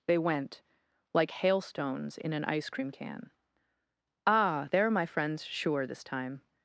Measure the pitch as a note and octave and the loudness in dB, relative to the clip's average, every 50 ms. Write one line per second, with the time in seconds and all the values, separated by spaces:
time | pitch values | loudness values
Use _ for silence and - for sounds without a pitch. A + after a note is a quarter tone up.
0 | _ - F3 E3+ D#3+ E3+ D#3 C#3+ C3+ - - - _ _ _ _ _ _ _ _ | _ 2 2 4 4 2 0 0 -2 -6 -10 -18 _ _ _ _ _ _ _ _
1 | _ _ - E3 D#3+ - - - - F#3 F#3+ F#3+ F#3 - - - C#3+ C3+ C3 C#3+ | _ _ 2 2 2 2 0 0 2 4 4 2 0 -4 -6 -4 -2 -2 -2 -4
2 | D3 D3 - - - D#3+ D#3 D3+ D3+ - D3+ D#3 D3+ - - - C4+ C4+ C4+ - | -6 -8 -10 -6 -4 -4 -2 -2 -2 -2 -2 -4 -4 -6 -6 -6 -6 -6 -8 -10
3 | - - - - - - _ _ _ _ _ _ _ _ _ _ _ _ _ _ | -10 -10 -10 -12 -14 -18 _ _ _ _ _ _ _ _ _ _ _ _ _ _
4 | _ _ _ _ _ G#3 G#3+ A3 G#3 F#3 D#3+ C#3+ C#3+ D3 - F#3 G#3+ A3+ A3 F#3+ | _ _ _ _ _ 4 6 6 4 4 2 0 0 2 2 4 4 4 4 2
5 | E3+ - - E3 D3+ D3+ D#3 D3+ - - - - - E3 D3+ C#3 C3 B2 B2+ - | 0 0 0 -2 0 0 -2 -4 -6 -8 -8 -2 0 0 0 0 -2 -4 -6 -12
6 | - - C#3 C3 C3 B2+ C3+ C#3 _ _ _ _ | -10 -8 -6 -6 -6 -6 -8 -12 _ _ _ _